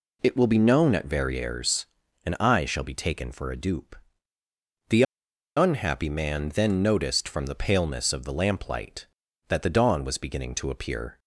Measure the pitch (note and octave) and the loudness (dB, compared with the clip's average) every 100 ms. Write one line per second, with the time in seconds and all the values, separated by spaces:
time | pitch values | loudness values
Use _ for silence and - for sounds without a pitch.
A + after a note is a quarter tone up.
0 | _ _ B2+ C3 A#2+ A2 A2 C3+ D#3+ F#2+ | _ _ 0 4 4 6 6 6 6 2
1 | C#2+ C#2+ C2 B1+ A#1+ A#1+ A#1+ - - _ | 0 -2 -2 -2 -4 -4 -4 -4 -8 _
2 | _ _ - - A2+ A2 C#2 D2 C2 C2+ | _ _ -6 0 2 4 2 -4 -6 -4
3 | F2 D2 B1 - C2+ B1+ F2 E2 _ - | -4 -4 -8 -8 -8 -4 -4 -4 _ -20
4 | _ _ _ _ _ _ _ _ _ A2+ | _ _ _ _ _ _ _ _ _ 2
5 | B2+ _ _ _ _ C#3+ F#3 C3+ F2 C#2 | 2 _ _ _ _ 2 2 2 -2 -2
6 | D#2 D2+ D2+ D2 D2+ F2+ G#2+ F#2+ G#2 G#2 | -4 -2 -2 -2 -2 0 2 2 2 2
7 | C2+ - - D#2+ C#2 C#2 - G2 E2 B1+ | 0 -4 -4 -6 -6 -6 0 0 0 -4
8 | - C2+ B1 C#2 G2 G2 - A#1+ G#1+ - | -4 -6 -6 -2 -2 -2 -6 -10 -10 -18
9 | - _ _ _ _ E2 F2+ A2 A#2+ D#2+ | -20 _ _ _ _ -2 0 2 2 2
10 | C2+ - C#2 C#2 B1 B1+ C2+ C2 - A#1+ | -4 -6 -6 -6 -6 -6 -6 -6 -6 -6
11 | A#1 - | -8 -14